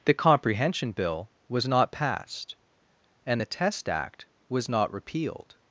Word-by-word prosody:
The 150 - +8
Comprehension 140 - +4
Bill 85 0 -3 0.2
was 125 +1 0
not 130 -1 +5
passed; - - -4 0.7
and 120 -2 +1
the 110 - -1
Test - - -1
Act - - -4 0.2
was 125 -1 -1
not 110 -4 +1
repealed. 150 +9 -6
125 Hz, 135 wpm, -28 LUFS, 110-135 Hz, 0.7 s, The